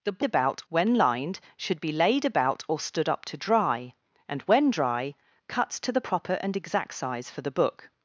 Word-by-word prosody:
The 205 +5 -2
about 135 - +1
when 175 +9 +3
lined 145 - +2 0.2
should 185 -5 -3
be 155 0 -3
laid 225 - +3
about 135 - +1
or 155 -1 -1
stood 160 -2 -2
up - - -1
to - - -8
dry, 185 - +1 0.3
and 140 -1 -5
when 275 +1 +6
dry, 125 - -1 0.3
cut - - 0 0.2
to 250 - 0
the 260 0 +1
proper 185 -4 -2
and 195 0 -3
exact 195 +1 -2
size 125 -2 -5
for - - -10
the - - -4
book. - - 0
170 Hz, 195 wpm, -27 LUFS, 135-215 Hz, 0.3 s, when